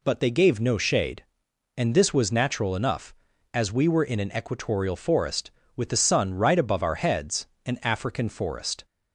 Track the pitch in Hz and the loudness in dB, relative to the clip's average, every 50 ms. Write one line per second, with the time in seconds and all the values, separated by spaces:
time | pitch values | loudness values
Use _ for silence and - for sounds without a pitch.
0 | _ 139 120 - 135 127 120 156 185 185 127 101 117 127 117 92 - - 147 117 | _ -2 0 0 0 0 2 4 4 4 4 4 0 0 0 0 0 0 2 0
1 | 82 65 58 - _ _ _ _ _ _ _ _ _ _ _ - 123 117 120 175 | 0 0 -6 -10 _ _ _ _ _ _ _ _ _ _ _ -2 -2 2 4 4
2 | 202 - - 143 117 95 117 113 127 135 - - 110 95 92 92 110 113 87 - | 2 4 2 0 2 2 2 0 0 0 -2 -2 -2 -2 -2 0 0 -2 -2 -4
3 | - - - _ _ _ _ _ _ _ - 123 113 92 104 127 151 170 160 165 | -8 -18 -20 _ _ _ _ _ _ _ -2 -2 -2 0 0 2 2 2 2 2
4 | 147 123 123 104 101 98 - 120 - - 131 - - - 110 98 95 95 87 - | 0 0 -2 -4 -4 -4 -4 -6 -6 -6 -10 -8 -4 -4 -2 0 0 -2 -4 -4
5 | - - 165 131 85 69 - - - - _ _ _ _ _ - 120 - - - | 0 0 0 2 0 -2 -4 -6 -8 -10 _ _ _ _ _ -6 -4 -2 0 0
6 | - - 185 143 101 95 92 92 107 131 175 180 143 104 101 90 87 82 80 - | 2 2 2 2 2 0 0 2 2 4 4 2 2 2 0 0 2 0 0 0
7 | - 170 113 80 73 76 - - - _ _ _ _ - 123 - - 120 110 - | 0 0 0 0 -4 -6 -8 -8 -8 _ _ _ _ -6 -6 -2 0 0 0 0
8 | - 127 - - 120 104 - - 101 82 67 57 - - - - - _ _ _ | -2 -6 -4 -2 -4 -4 -4 -4 -4 -4 -4 -6 -8 -8 -8 -8 -12 _ _ _
9 | _ _ | _ _